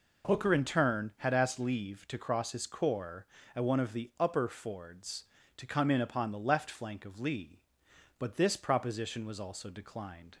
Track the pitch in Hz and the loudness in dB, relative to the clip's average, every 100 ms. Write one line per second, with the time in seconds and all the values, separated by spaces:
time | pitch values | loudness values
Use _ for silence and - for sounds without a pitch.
0 | _ _ - - 202 156 131 170 135 110 | _ _ 0 2 6 4 4 4 4 4
1 | 107 - 135 127 127 - 123 123 98 98 | -4 -2 2 4 4 2 -2 0 -2 -8
2 | - 123 - 117 117 127 - - 160 107 | -10 -8 -2 -2 -2 -6 -8 0 0 0
3 | 87 90 - - - 123 123 131 120 113 | -4 -10 -16 -20 -10 -2 2 2 0 -4
4 | 120 - 170 165 120 - 117 95 85 87 | -8 -2 0 2 0 -4 -8 -8 -12 -14
5 | - - - _ _ - 123 147 143 135 | -12 -12 -14 _ _ -18 -2 2 4 4
6 | 117 123 113 104 110 151 - - 110 104 | 2 0 0 0 2 2 0 -10 -8 -8
7 | 101 95 135 123 80 87 _ _ _ - | -12 -6 -4 -4 -8 -18 _ _ _ -20
8 | - _ 123 - 196 - - 127 123 107 | -20 _ -6 2 2 2 2 2 2 -4
9 | 113 120 107 101 95 98 104 92 101 117 | -4 -6 -6 -8 -8 -10 -12 -12 -12 -10
10 | 98 85 85 - | -10 -12 -18 -20